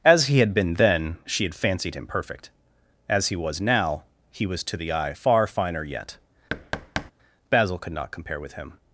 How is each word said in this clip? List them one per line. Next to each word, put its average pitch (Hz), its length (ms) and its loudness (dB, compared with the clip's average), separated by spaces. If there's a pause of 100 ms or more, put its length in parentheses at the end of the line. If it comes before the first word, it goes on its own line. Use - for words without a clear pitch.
As 165 220 8
he 139 140 4
had 110 140 4
been 92 220 2
then, 82 420 4 (100)
she - 160 -4
had 85 100 -4
fancied 90 420 -4
him 62 120 -12
perfect; - 420 -8 (580)
as 101 200 0
he 101 80 -2
was 80 260 -4
now, 95 420 0 (280)
he - 160 -4
was 90 160 -6
to - 140 -8
the 82 140 -6
eye 76 220 -4
far 113 340 2
finer 87 380 -4
yet. 65 360 -12 (1300)
Basil 101 300 2
could 85 140 -10
not 76 180 -8
compare 80 280 -10
with 71 140 -12
him. 67 260 -16 (140)